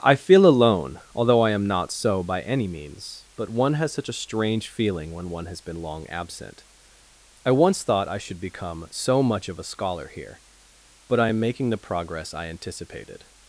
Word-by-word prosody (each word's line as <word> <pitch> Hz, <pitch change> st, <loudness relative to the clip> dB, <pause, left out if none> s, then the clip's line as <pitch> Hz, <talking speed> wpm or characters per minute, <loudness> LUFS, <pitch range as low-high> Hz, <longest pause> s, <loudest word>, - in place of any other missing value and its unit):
I 140 Hz, -, +8 dB
feel 185 Hz, +8 st, +8 dB
alone, 120 Hz, -, +5 dB
although 120 Hz, 0 st, +4 dB
I 110 Hz, -1 st, +4 dB
am 100 Hz, -1 st, -1 dB
not 90 Hz, -3 st, -1 dB
so 95 Hz, -3 st, 0 dB
by 90 Hz, +1 st, -3 dB
any 125 Hz, -2 st, -2 dB
means, 75 Hz, -5 st, -12 dB
but -, -, -7 dB
one 130 Hz, +6 st, +2 dB
has 155 Hz, 0 st, -2 dB
such 140 Hz, -4 st, -7 dB
a -, -, -5 dB
strange 110 Hz, -1 st, -2 dB
feeling 90 Hz, -9 st, -3 dB
when 85 Hz, +2 st, -10 dB
one 85 Hz, 0 st, -9 dB
has 85 Hz, 0 st, -12 dB
been 85 Hz, -, -12 dB
long 80 Hz, -2 st, -10 dB
absent. 85 Hz, 0 st, -11 dB, 0.8 s
I 125 Hz, -, +4 dB
once 175 Hz, +8 st, +4 dB
thought 100 Hz, 0 st, +1 dB
I 100 Hz, -, -6 dB
should 100 Hz, -3 st, -11 dB
become 85 Hz, -3 st, -10 dB
so 130 Hz, -, +1 dB
much 110 Hz, -7 st, 0 dB
of -, -, -10 dB
a -, -, -11 dB
scholar -, -, -6 dB
here; -, -, -16 dB, 0.7 s
but 120 Hz, -, +2 dB
I 115 Hz, -1 st, +4 dB
am 110 Hz, 0 st, 0 dB
making 120 Hz, +3 st, -1 dB
the 110 Hz, -, 0 dB
progress 85 Hz, -4 st, -7 dB
I 85 Hz, -, -8 dB
anticipated. 80 Hz, +1 st, -13 dB
100 Hz, 195 wpm, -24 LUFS, 85-120 Hz, 0.8 s, I